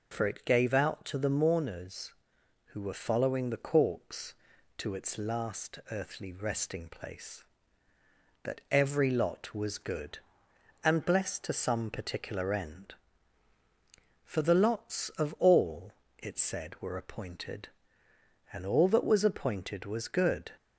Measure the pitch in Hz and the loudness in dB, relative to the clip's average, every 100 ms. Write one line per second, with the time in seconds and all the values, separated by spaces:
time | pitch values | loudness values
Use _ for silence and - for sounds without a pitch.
0 | _ - 104 - - 123 123 131 151 - | _ -2 -2 -2 2 4 6 4 2 -2
1 | - 135 139 143 156 170 139 87 92 - | -6 -2 2 4 4 4 0 -6 -10 -12
2 | - _ _ _ _ _ _ 104 101 - | -16 _ _ _ _ _ _ -6 -6 -6
3 | - 117 131 131 123 113 - 160 117 82 | 0 2 2 0 -2 -6 4 6 6 0
4 | _ - - - _ - _ - 110 95 | _ -12 -12 -16 _ -20 _ -8 -6 -4
5 | - - 104 117 113 101 - - - 107 | -6 -6 -4 -2 -4 -6 -12 -16 -8 -8
6 | 92 - 98 90 107 95 - 92 80 - | -8 -10 -10 -6 -4 -4 -4 -8 -10 -12
7 | - - - - _ _ _ _ _ _ | -12 -12 -14 -16 _ _ _ _ _ _
8 | _ _ _ _ - - _ 139 139 143 | _ _ _ _ -10 -10 _ 2 2 2
9 | 135 123 95 - - 107 104 - - 82 | 2 2 0 -2 -10 -4 -4 -4 -6 -6
10 | 76 - _ _ _ _ _ _ 160 160 | -6 -14 _ _ _ _ _ _ 2 2
11 | 160 185 185 - - - - 117 110 - | 2 0 0 -8 -6 -4 -2 -2 -2 -6
12 | - 110 - 98 92 104 80 78 98 - | -6 -8 -6 -4 0 -2 -4 -10 -18 -20
13 | _ _ _ _ _ _ _ _ _ - | _ _ _ _ _ _ _ _ _ -20
14 | _ _ _ - 147 175 220 226 - - | _ _ _ 0 4 6 6 2 -6 -8
15 | - - 151 175 185 170 90 80 98 _ | -8 -2 -2 6 8 8 6 -4 -14 _
16 | _ _ 104 - - 92 80 - 92 90 | _ _ -8 -6 -4 -4 -6 -8 -6 -6
17 | - - 92 87 - 104 - _ _ _ | -8 -10 -10 -10 -10 -10 -12 _ _ _
18 | _ _ _ _ _ 98 92 123 185 214 | _ _ _ _ _ -8 0 4 6 4
19 | - 208 202 - 135 101 - 98 101 113 | 4 4 4 2 -2 -2 -6 -8 -6 -6
20 | - - 185 85 - - _ | -4 0 2 0 -6 -20 _